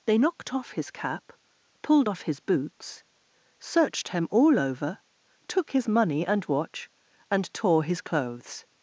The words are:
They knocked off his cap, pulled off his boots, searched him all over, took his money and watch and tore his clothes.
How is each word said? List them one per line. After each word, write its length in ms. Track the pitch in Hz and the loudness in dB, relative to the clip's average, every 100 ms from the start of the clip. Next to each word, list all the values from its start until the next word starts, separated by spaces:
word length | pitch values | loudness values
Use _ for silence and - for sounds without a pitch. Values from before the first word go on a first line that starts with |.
| - | 2
They 100 | 220 | 2
knocked 360 | 294 - - | 2 0 -8
off 180 | 262 - | -6 -6
his 180 | - 143 | -8 -8
cap, 420 | - 139 156 _ - _ _ _ _ | -8 -6 -6 _ -20 _ _ _ _
pulled 280 | - 302 220 | 2 4 4
off 160 | 180 | -2
his 160 | - 143 | -6 -6
boots, 640 | - 165 143 _ - - _ _ _ _ _ _ | -2 -2 -2 _ -18 -18 _ _ _ _ _ _
searched 500 | - 339 269 - - | -2 0 0 -2 -4
him 200 | 180 165 | -4 0
all 280 | 214 302 240 | 4 6 4
over, 400 | 135 131 143 208 _ _ _ _ - | 2 -2 -6 -8 _ _ _ _ -4
took 240 | 381 - | -2 0
his 180 | 269 233 | -2 2
money 360 | 220 202 147 | 2 2 0
and 200 | 170 208 | 0 -2
watch 440 | 180 147 170 - - _ _ _ _ | 0 -2 -2 -10 -16 _ _ _ _
and 220 | 196 190 | -2 -2
tore 300 | - 202 160 | -2 2 2
his 180 | 151 175 | 2 -4
clothes. 640 | - 160 123 120 - - _ _ | -2 -2 -2 -8 -14 -18 _ _